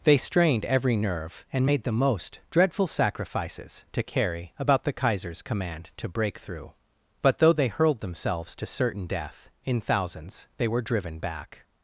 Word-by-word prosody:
They 150 Hz, -3 st, +8 dB
strained 150 Hz, -6 st, +3 dB
every 130 Hz, -3 st, +2 dB
nerve 90 Hz, -5 st, -4 dB
and 130 Hz, 0 st, +2 dB
made 145 Hz, -4 st, +2 dB
the 120 Hz, -, -1 dB
most 120 Hz, -3 st, 0 dB
dreadful 185 Hz, +2 st, +4 dB
sacrifices -, -, -2 dB
to -, -, -1 dB
carry 85 Hz, 0 st, -2 dB
about 140 Hz, -2 st, +3 dB
the 145 Hz, -, -1 dB
Kaiser's 100 Hz, -9 st, -1 dB
command 90 Hz, -7 st, -5 dB
to -, -, -5 dB
break 105 Hz, +1 st, -2 dB
through; -, -, -11 dB, 0.5 s
but -, -, +4 dB
though 160 Hz, +1 st, +9 dB
they 150 Hz, -5 st, +2 dB
hurled 155 Hz, +2 st, +2 dB
themselves 85 Hz, -3 st, -3 dB
to -, -, -6 dB
certain 95 Hz, -3 st, 0 dB
death, 75 Hz, -6 st, -6 dB, 0.2 s
in 125 Hz, -3 st, 0 dB
thousands, 90 Hz, -1 st, -2 dB
they 115 Hz, -, 0 dB
were 120 Hz, +2 st, 0 dB
driven 100 Hz, -9 st, -3 dB
back. 80 Hz, -3 st, -8 dB
110 Hz, 165 wpm, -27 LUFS, 85-135 Hz, 0.5 s, though